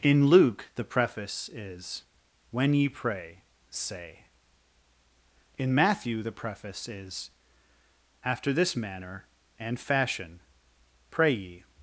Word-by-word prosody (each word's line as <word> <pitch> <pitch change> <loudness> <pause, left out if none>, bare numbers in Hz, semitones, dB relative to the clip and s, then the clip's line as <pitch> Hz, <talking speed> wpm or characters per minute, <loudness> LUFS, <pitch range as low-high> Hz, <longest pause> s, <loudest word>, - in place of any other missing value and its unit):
In 145 -1 +7
Luke 140 - +7
the - - -4
preface 100 -1 -2
is," 90 -4 -9 0.5
When 135 +4 +2
ye 140 0 +4
pray, 95 -10 -6 0.3
say." 85 -2 -6 1.3
In 130 -1 0
Matthew 135 - +3
the 115 +1 -5
preface 105 -2 -8
is," 95 -5 -9 0.9
After 125 +2 -1
this 180 +4 +3
manner, 95 -4 -8 0.3
and 115 +2 -5
fashion, 120 - 0 0.7
pray 160 -2 +5
ye." 95 -6 -7
115 Hz, 105 wpm, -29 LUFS, 95-135 Hz, 1.3 s, In